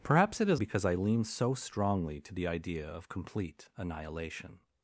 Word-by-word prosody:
Perhaps 190 - +6
it 215 - +5
is 170 -6 +5
because 105 -6 0
I 90 -2 +5
lean 110 +5 +3
so 120 +4 +1
strongly 100 - 0
to 90 - -15
the 90 0 -1
idea 85 -2 -3
of 80 +3 -11
complete 90 -3 -6
annihilation. 80 -1 -7
90 Hz, 175 wpm, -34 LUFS, 80-110 Hz, -, Perhaps